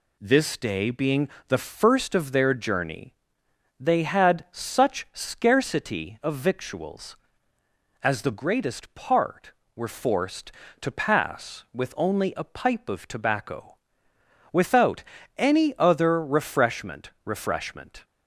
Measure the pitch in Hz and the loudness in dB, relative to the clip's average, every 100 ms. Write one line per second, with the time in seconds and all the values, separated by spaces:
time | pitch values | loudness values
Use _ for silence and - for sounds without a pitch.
0 | _ _ 101 139 156 - 117 95 110 123 | _ _ 4 4 4 -6 -4 -2 -2 -2
1 | 135 135 147 - _ 127 - - 220 262 | 0 0 -2 -6 _ -2 -2 4 4 4
2 | - 190 139 135 135 127 110 92 82 82 | 2 -2 0 2 2 0 -2 -2 -2 -10
3 | 127 _ _ _ _ _ _ _ 135 170 | -16 _ _ _ _ _ _ _ 0 0
4 | 156 190 180 175 - - - - 277 - | 0 4 4 2 -6 -12 -4 2 2 2
5 | - - - - 233 262 - 151 - 87 | -14 -12 -12 0 4 4 2 -6 -4 -8
6 | 80 110 151 143 156 190 - 90 76 - | -8 -8 -8 -2 -2 -2 -8 -10 -12 -14
7 | - - _ _ _ _ _ _ _ _ | -18 -20 _ _ _ _ _ _ _ _
8 | 131 131 139 104 143 247 151 - - - | -2 0 -2 -2 -2 -2 -2 -6 -16 -18
9 | - 254 - - - _ _ - 117 - | 2 2 2 -8 -20 _ _ -8 -8 -2
10 | 131 98 92 - - - - _ 139 - | 0 0 0 -8 -18 -20 -20 _ -8 -4
11 | - 208 78 - - - _ 120 127 - | 2 2 2 -8 -16 -18 _ -6 -6 -2
12 | 175 196 190 - 156 - 254 240 - 95 | 0 0 -2 -4 -12 -2 -2 -2 -6 -8
13 | - 120 113 104 - 82 - _ _ _ | -8 -4 -2 -2 -4 -14 -14 _ _ _
14 | _ _ _ _ _ 170 180 247 180 - | _ _ _ _ _ 0 4 4 4 0
15 | - - - - 247 311 311 - 175 156 | -14 -20 -18 -2 2 2 2 4 2 4
16 | 165 165 151 147 - - 117 - 98 73 | 2 2 0 -2 0 2 2 0 -12 -14
17 | - _ - 104 - 80 - 69 65 - | -18 _ -8 -6 -4 -4 -6 -14 -18 -20
18 | _ _ | _ _